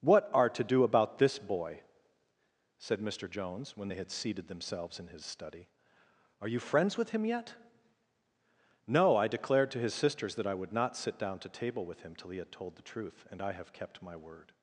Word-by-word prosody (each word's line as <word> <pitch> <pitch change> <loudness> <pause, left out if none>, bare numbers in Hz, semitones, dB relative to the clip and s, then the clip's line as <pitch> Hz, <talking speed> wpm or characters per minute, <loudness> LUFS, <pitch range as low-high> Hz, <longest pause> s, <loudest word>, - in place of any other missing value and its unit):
"What 205 +7 +7
are 120 - +7
to - - -2
do 130 0 +5
about 110 -3 +4
this 135 0 +6
boy?" - - -5 1.0
said - - -2
Mister 105 -2 -5
Jones, 95 +8 -8
when 100 -1 -7
they 95 -1 -6
had 95 0 -8
seated 100 -7 -4
themselves 85 -1 -7
in 85 - -14
his 85 -3 -15
study. - - -11 0.7
"Are 100 - -7
you 120 +2 -1
friends 160 - +3
with 230 -1 -1
him 220 -1 0
yet?" 235 +1 -2 1.3
"No; - - +7
I - - +4
declared 135 0 +2
to 125 - -4
his 115 -3 0
sisters 145 -3 0
that 110 -3 -2
I 100 - 0
would 95 +2 -8
not 120 +2 0
sit - - -4
down 95 -3 -5
to - - -11
table 120 -5 -5
with 85 - -12
him 80 0 -15
till 90 - -14
he 95 - -8
had - - -11
told - - -11
the - - -22
truth, - - -11
and 95 - -12
I 100 - -2
have 90 -2 -11
kept - - -12
my 90 -2 -13
word." 80 -1 -18
105 Hz, 215 wpm, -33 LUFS, 90-135 Hz, 1.3 s, What